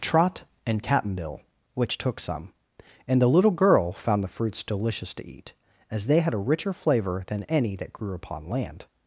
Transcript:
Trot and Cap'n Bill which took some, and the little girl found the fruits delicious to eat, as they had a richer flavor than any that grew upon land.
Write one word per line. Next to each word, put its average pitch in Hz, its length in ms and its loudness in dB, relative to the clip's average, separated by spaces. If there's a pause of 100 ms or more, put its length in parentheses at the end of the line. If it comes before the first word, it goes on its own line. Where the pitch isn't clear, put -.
Trot 180 420 2 (220)
and 110 180 -2
Cap'n 104 340 0
Bill 80 280 -6 (360)
which 120 200 0
took - 220 -4
some, 82 340 -8 (520)
and 131 160 4
the 123 60 6
little 185 240 6
girl 151 400 4
found 104 320 0
the 92 40 -4
fruits - 360 -4
delicious 110 500 -4
to - 100 -8
eat, - 300 -18 (380)
as 107 160 -4
they 156 140 4
had 156 120 0
a 107 40 -2
richer 151 360 -2
flavor 95 540 0
than 101 160 -4
any 120 320 0
that - 160 -8
grew 98 240 -6
upon 78 340 -10
land. 90 360 -6 (220)